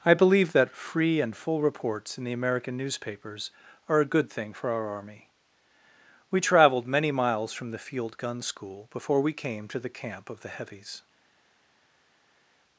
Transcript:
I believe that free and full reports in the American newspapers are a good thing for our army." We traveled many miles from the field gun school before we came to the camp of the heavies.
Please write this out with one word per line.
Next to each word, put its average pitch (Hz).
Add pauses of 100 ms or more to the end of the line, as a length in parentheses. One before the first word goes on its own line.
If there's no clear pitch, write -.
I 170
believe 185
that 131
free 160
and 117
full 160
reports 127
in 131
the 120
American 123
newspapers 110 (360)
are 156
a 147
good 143
thing 107
for 123
our 113
army." 104 (1000)
We 190
traveled 139
many 147
miles 120
from 120
the 110
field 117
gun 120
school 101
before 139
we 151
came 107
to 127
the 117
camp 98
of 113
the 101
heavies. - (1800)